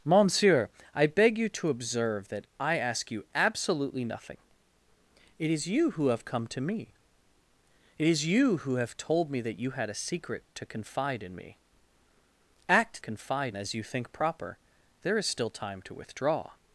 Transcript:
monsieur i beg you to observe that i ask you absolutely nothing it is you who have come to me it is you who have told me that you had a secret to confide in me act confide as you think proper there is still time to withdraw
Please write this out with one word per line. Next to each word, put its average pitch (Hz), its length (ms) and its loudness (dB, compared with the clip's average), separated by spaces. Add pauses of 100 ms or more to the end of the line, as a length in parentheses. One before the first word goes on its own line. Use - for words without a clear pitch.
monsieur 180 640 6 (260)
i 147 100 6
beg 214 320 4
you 226 120 0
to - 200 -2
observe 117 600 -2
that 104 180 -8 (120)
i 156 180 0
ask 120 340 -4
you 107 220 -6
absolutely 151 720 0
nothing 107 340 -10 (1000)
it 160 120 -2
is 151 160 -2
you 262 260 2
who 151 160 2
have 117 160 0
come 117 240 -4
to - 120 -8
me 165 340 -6 (1040)
it 156 100 4
is 156 160 2
you 208 340 4
who 131 180 -2
have 120 200 -2
told 160 340 0
me 131 120 -2
that 110 160 -4
you 127 140 -4
had 120 180 -4
a 101 40 -8
secret - 500 -6 (100)
to - 100 -10
confide 127 580 -6
in 92 120 -12
me - 240 -16 (1080)
act - 380 2
confide 127 580 -4
as 101 180 -6
you 110 120 -4
think 123 280 -6
proper 101 460 -4 (460)
there 208 140 0
is 196 100 -2
still 113 220 -2
time 98 320 -8
to - 120 -14
withdraw - 560 -4 (240)